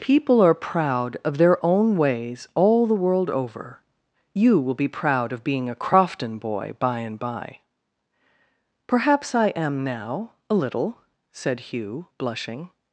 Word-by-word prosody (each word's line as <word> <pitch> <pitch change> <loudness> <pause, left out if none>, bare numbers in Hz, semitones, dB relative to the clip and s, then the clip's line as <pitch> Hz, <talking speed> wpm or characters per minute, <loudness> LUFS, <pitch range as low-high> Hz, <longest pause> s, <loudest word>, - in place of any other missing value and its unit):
"People 270 -4 +4
are 170 -4 +7
proud 125 -7 -2
of 155 -2 -3
their 175 +1 +5
own 200 +6 +3
ways 125 -5 -1
all 220 +8 +5
the 220 -4 +1
world 185 0 +1
over. 130 -4 -6 0.5
You 215 0 +5
will 130 -1 -3
be 140 - 0
proud 130 -5 -1
of 125 -2 -8
being 135 -3 -2
a 120 - -6
Crofton 160 -8 +1
boy, 105 -3 -7
by 125 -2 -1
and 110 -1 -9
by." 120 0 -9 1.2
"Perhaps 285 +2 +2
I 225 -3 +4
am 145 -4 -2
now, 130 - -6
a 215 - 0
little," 210 +3 -2 0.3
said 130 -5 -4
Hugh, 125 - -9
blushing. 125 +5 -7
145 Hz, 150 wpm, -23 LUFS, 125-195 Hz, 1.2 s, are